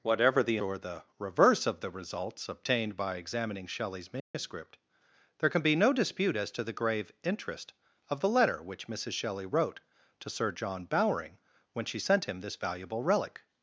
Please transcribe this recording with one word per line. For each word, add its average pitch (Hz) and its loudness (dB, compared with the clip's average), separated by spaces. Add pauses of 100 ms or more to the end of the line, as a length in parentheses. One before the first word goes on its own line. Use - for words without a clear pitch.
Whatever 117 6
the 117 2
or 95 -2
the 90 -8 (140)
reverse 143 6
of 104 0
the 98 -6
results 92 -8
obtained 107 -2
by 95 -2
examining 101 -6
Shelley's 92 -8
manuscript, - -10 (640)
there 156 2
can 170 2
be 151 4
no 220 6
dispute 190 0
as 104 -2
to 117 -6
the 107 -6
grave 110 -2 (100)
interest 160 -4 (360)
of 143 -2
the 196 2
letter 214 4
which 90 -10
Missus 110 -6
Shelley 98 -4
wrote 131 0 (400)
to - -10
Sir 110 0
John 92 -4
Bowring 151 0 (360)
when 117 -4
she - -6
sent 190 2
him 92 -6
this 98 -8
valuable 92 -4
relic. 156 0 (200)